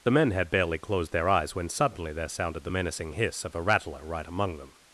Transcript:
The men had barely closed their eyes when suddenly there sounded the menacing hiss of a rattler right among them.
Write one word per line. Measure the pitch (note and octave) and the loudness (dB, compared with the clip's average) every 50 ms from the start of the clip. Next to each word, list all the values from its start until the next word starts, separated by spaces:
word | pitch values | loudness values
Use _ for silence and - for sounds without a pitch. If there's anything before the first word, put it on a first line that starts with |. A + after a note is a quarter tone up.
| _ | _
The | A#2+ | 6
men | B2+ D3+ D#3+ B2+ | 6 6 6 4
had | F#2 F#2 F2+ E2+ | 4 2 0 2
barely | - F#2+ F2+ E2 D#2+ D#2+ | 2 2 2 2 0 -4
closed | - - G#2 F#2 E2+ - | -2 0 0 0 0 0
their | - E2+ D#2+ F#2 | 0 2 4 4
eyes | G2 F2 D2+ C#2+ - | 4 4 2 0 -4
when | F#2 F2 E2+ | -4 -4 -4
suddenly | - - D3+ C3+ G2+ - E2+ D#2 | 0 0 0 0 0 -4 -8 -6
there | D2+ D#2+ E2 | -4 -4 -6
sounded | D2+ - - F2+ E2+ D#2+ E2 - | -4 -4 -4 -4 -4 -4 -6 -6
the | E2 | -2
menacing | F#2 F#2 F2+ E2+ - - E2 D#2+ D2+ | -2 0 0 -2 -4 -4 -8 -8 -2
hiss | F#2+ A2+ E2+ - - - | 0 0 0 0 -4 -8
of | F2 - | -6 -6
a | E2+ | -2
rattler | E2+ G2+ G#2+ G2 - E2+ D2+ D2 D2 | 2 2 2 2 2 -4 -12 -10 -8
right | D#2+ E2 D#2+ D#2 | -6 -6 -6 -6
among | D#2 E2+ F#2 G2+ F#2+ E2 | -6 -2 -2 0 -2 -2
them. | D2 C2+ C2 - _ _ _ | -8 -12 -16 -20 _ _ _